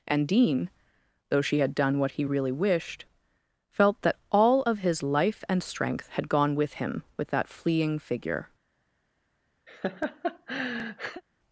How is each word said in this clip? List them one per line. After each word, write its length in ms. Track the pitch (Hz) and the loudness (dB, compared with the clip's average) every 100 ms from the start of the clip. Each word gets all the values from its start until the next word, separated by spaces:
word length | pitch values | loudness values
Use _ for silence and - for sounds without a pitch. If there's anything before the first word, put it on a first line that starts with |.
| - | 0
And 200 | 147 143 | -2 2
Dean, 420 | 214 220 131 180 _ _ _ _ _ _ | 2 4 2 -4 _ _ _ _ _ _
though 120 | 143 | -2
she 180 | 139 147 | 0 0
had 160 | 139 | 0
done 240 | 139 135 139 | 0 0 0
what 120 | 139 | -2
he 140 | - | -2
really 280 | 143 139 135 | -2 -2 -2
wished, 540 | 135 202 170 - - - _ _ _ _ _ _ | -2 0 0 -4 -16 -18 _ _ _ _ _ _
felt 320 | - 202 - | 4 4 4
that 180 | 170 - _ | -2 -2 _
all 320 | 208 226 269 | 4 6 4
of 160 | 240 214 | 2 0
his 240 | 185 160 | -2 -2
life 420 | 139 143 190 - - | 0 2 0 -2 -2
and 140 | 185 | -2
strength 460 | - - 127 151 - | -4 -4 -4 -4 -6
had 140 | - 151 | -2 2
gone 260 | 147 147 | 4 4
with 200 | 143 147 | 2 -2
him 280 | - 113 - - - | -2 -4 -4 -10 -8
with 120 | 151 | -2
that 200 | 139 - | -2 -2
fleeing 500 | - - 160 156 151 | -4 -2 0 0 -2
figure. 500 | - 120 80 82 - _ _ _ _ _ _ _ _ _ _ _ - - 185 - 302 - 339 - - 262 254 233 226 - - 359 _ _ _ | -4 -6 -4 -6 -6 _ _ _ _ _ _ _ _ _ _ _ -20 -8 -8 -4 -8 -6 -8 -8 -12 -8 -6 -6 -10 -10 -12 -14 _ _ _